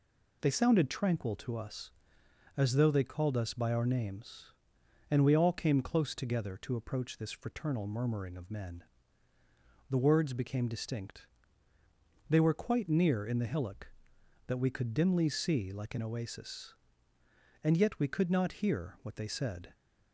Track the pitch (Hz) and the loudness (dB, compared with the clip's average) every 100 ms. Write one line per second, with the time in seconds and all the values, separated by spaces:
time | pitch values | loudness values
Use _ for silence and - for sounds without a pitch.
0 | _ _ _ _ 147 - 240 214 139 - | _ _ _ _ -2 4 6 6 4 0
1 | 196 165 117 104 - 117 107 - - _ | 0 0 -2 -4 -6 -6 -6 -12 -16 _
2 | _ _ _ _ _ - 135 131 156 143 | _ _ _ _ _ 0 2 6 6 4
3 | 127 - 151 123 113 - 117 117 120 127 | 0 0 0 0 -2 -2 0 2 2 0
4 | 107 98 - - - _ _ _ _ _ | -2 -6 -14 -20 -20 _ _ _ _ _
5 | _ 143 139 151 175 175 160 143 127 165 | _ 4 6 6 4 2 2 2 2 -2
6 | 147 - 123 120 98 95 - 120 - 131 | -2 -4 -4 -2 -4 -8 -4 -4 -2 -4
7 | 127 - 107 - 110 - 151 127 101 107 | -4 -8 -10 -8 -12 -6 -2 -2 -2 -2
8 | 123 107 92 90 90 110 92 87 - _ | -2 -2 -4 -8 -8 -8 -6 -10 -16 _
9 | _ _ _ _ _ _ _ _ _ 131 | _ _ _ _ _ _ _ _ _ 2
10 | 139 156 151 123 123 131 120 113 - 117 | 4 4 2 -4 -4 -2 -2 -4 -6 -8
11 | 95 - - _ _ _ _ _ _ _ | -8 -14 -20 _ _ _ _ _ _ _
12 | _ _ - 160 160 - - 240 190 156 | _ _ 0 4 4 0 -2 -2 2 2
13 | 175 110 104 120 117 151 110 - - - | 4 2 -2 -2 -2 -2 -4 -8 -18 -20
14 | - - - _ - 127 127 - 120 113 | -20 -20 -20 _ -6 -2 -2 -2 -2 2
15 | 185 180 156 - - 147 92 101 104 117 | 2 4 0 0 -2 -2 -2 -8 -8 -6
16 | 110 117 117 - - - - _ _ _ | -6 -6 -8 -10 -14 -14 -16 _ _ _
17 | _ _ _ _ _ _ 156 165 208 - | _ _ _ _ _ _ 2 4 2 0
18 | 139 - 180 185 185 - 208 117 85 - | -4 0 0 2 0 -2 -2 -2 -4 -12
19 | 107 - 107 - 131 87 - _ _ _ | -12 -8 -8 -4 -6 -6 -14 _ _ _
20 | _ | _